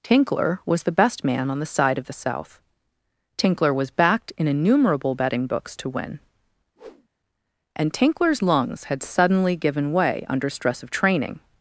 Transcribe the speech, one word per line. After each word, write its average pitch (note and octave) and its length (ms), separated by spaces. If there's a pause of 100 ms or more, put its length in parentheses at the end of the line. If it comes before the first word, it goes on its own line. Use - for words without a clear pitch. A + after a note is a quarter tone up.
"Tinkler" F#3 600
was E3+ 180
the F3 80
best G3+ 320
man C3 280
on C#3 80
the D3+ 60
side C3+ 320
of C3 80
the - 80
South. - 460 (800)
"Tinkler" E3+ 360
was C3+ 180
backed F3+ 460
in D#3+ 100
innumerable D3+ 680
betting B2+ 320
books - 300
to - 120
win. C3 300 (1600)
And D#3 160
Tinkler's D#4 500
lungs D3+ 420
had C#3 180
suddenly F3+ 540
given D3 360
way E3 340
under C3+ 220
stress - 340
of B2 80
training! F3+ 500 (200)